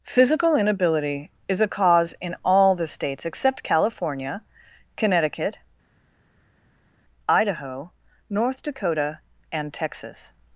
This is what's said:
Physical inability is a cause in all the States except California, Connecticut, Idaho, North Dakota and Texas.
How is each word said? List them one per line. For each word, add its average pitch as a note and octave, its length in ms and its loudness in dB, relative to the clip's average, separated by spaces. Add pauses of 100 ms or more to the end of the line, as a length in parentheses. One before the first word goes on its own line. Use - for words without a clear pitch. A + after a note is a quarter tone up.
Physical D4+ 520 4
inability D#3+ 720 0 (180)
is F#3+ 140 -2
a G#3+ 60 2
cause E3+ 520 2
in F3 240 -8
all F#3+ 300 4
the F3 140 -2
States C#3 360 -6
except C4 380 0
California, D#3+ 800 -2 (560)
Connecticut, F3 640 -2 (1700)
Idaho, E3 640 0 (380)
North A#3 340 -2
Dakota D#3+ 560 -2 (320)
and D3+ 220 -6
Texas. - 580 -8 (240)